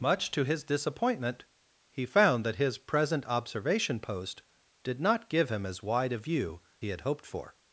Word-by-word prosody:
Much - - +2
to 140 - +2
his 150 +2 -1
disappointment, 145 - -1 0.5
he 125 - -4
found 190 - +6
that 115 -1 -1
his 135 -5 0
present 150 -1 +1
observation 120 - 0
post 95 -4 -7 0.4
did 125 0 -4
not 225 +6 +2
give 160 -3 +3
him 105 -3 -3
as 95 +1 -7
wide 120 +5 +1
a 120 - -1
view 105 - -3 0.2
he 105 - -5
had 95 - -5
hoped 145 +3 -3
for. - - -10
130 Hz, 180 wpm, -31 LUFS, 110-155 Hz, 0.5 s, found